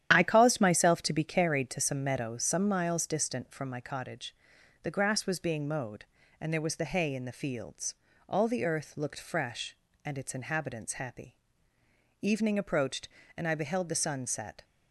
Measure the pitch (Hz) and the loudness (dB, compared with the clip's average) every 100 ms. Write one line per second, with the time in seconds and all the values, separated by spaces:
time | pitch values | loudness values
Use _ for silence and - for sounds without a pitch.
0 | _ 175 180 220 240 - 190 170 175 170 | _ 4 8 8 8 6 4 6 4 4
1 | - 156 151 - 170 143 127 - - 139 | 0 -2 0 0 2 0 -2 -4 -2 -2
2 | 139 131 113 120 - - 202 190 170 170 | -2 -2 -4 -4 -2 0 2 2 0 0
3 | - 156 - 127 - - 135 123 - 135 | -2 -2 -2 -4 -8 -8 -8 -6 -6 -8
4 | 123 117 - _ _ - - _ - 180 | -8 -10 -14 _ _ -20 -20 _ -4 2
5 | 202 214 - 180 170 156 147 156 113 104 | 2 2 0 -2 0 -2 0 -2 -4 -8
6 | - _ _ _ 160 160 156 - 160 185 | -16 _ _ _ -2 0 0 -2 0 2
7 | 156 131 127 - 147 120 82 - - - | 0 -2 -6 -4 -4 -4 -8 -8 -8 -8
8 | _ _ - 180 226 233 202 156 - - | _ _ -2 0 2 2 0 0 -4 -4
9 | 147 - - 170 127 - - - _ _ | -4 -6 -4 -2 -2 -6 -10 -12 _ _
10 | 151 135 127 131 117 160 139 117 98 - | -8 -6 -6 -8 -2 -2 -2 -6 -8 -8
11 | 127 - 123 _ _ _ _ _ _ _ | -8 -10 -18 _ _ _ _ _ _ _
12 | _ _ 196 220 220 202 190 160 135 - | _ _ 0 2 2 2 2 2 2 -2
13 | - - - - 165 156 147 185 175 165 | -12 -20 -16 -6 -2 -2 0 -2 0 -2
14 | 170 139 123 - 104 - _ _ _ | 0 -2 -4 -4 -6 -12 _ _ _